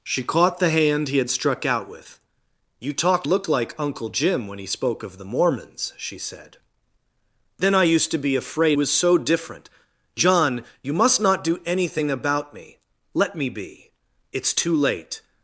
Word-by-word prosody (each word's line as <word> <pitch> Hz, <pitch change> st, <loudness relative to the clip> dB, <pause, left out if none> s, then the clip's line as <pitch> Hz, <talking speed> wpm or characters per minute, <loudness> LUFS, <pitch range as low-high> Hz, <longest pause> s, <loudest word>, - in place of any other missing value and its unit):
She 130 Hz, -, -2 dB
caught 175 Hz, +6 st, +2 dB
the 180 Hz, -2 st, +3 dB
hand 150 Hz, -2 st, +2 dB
he 140 Hz, 0 st, +2 dB
had 125 Hz, -2 st, -1 dB
struck -, -, 0 dB
out -, -, 0 dB
with. -, -, -17 dB, 0.6 s
"You 135 Hz, +4 st, -5 dB
talk 180 Hz, +5 st, +1 dB
look 195 Hz, 0 st, 0 dB
like 135 Hz, -1 st, -1 dB
Uncle 140 Hz, -6 st, -4 dB
Jim 135 Hz, -, 0 dB
when 100 Hz, 0 st, -11 dB
he 100 Hz, -, -11 dB
spoke 115 Hz, +4 st, -3 dB
of 95 Hz, -, -12 dB
the 95 Hz, -, -15 dB
Mormons," 130 Hz, -, -2 dB
she -, -, -8 dB
said. -, -, -10 dB, 1.0 s
"Then 195 Hz, +1 st, +3 dB
I 190 Hz, -1 st, +5 dB
used 165 Hz, -1 st, +3 dB
to 160 Hz, -, 0 dB
be 140 Hz, -1 st, -1 dB
afraid 155 Hz, +3 st, +1 dB
was 145 Hz, -1 st, +2 dB
so 175 Hz, +4 st, +5 dB
different. 165 Hz, 0 st, -3 dB, 0.5 s
John, 160 Hz, -10 st, +3 dB, 0.2 s
you 140 Hz, +3 st, -4 dB
must 235 Hz, +7 st, +5 dB
not 190 Hz, -2 st, +3 dB
do 165 Hz, +2 st, -1 dB
anything 170 Hz, -4 st, -1 dB
about 145 Hz, +2 st, -2 dB
me. -, -, -19 dB, 0.4 s
Let -, -, +1 dB
me -, -, -3 dB
be. -, -, -13 dB, 0.4 s
It's -, -, 0 dB
too 170 Hz, -1 st, +2 dB
late. 440 Hz, -, -1 dB
155 Hz, 180 wpm, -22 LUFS, 135-175 Hz, 1.0 s, I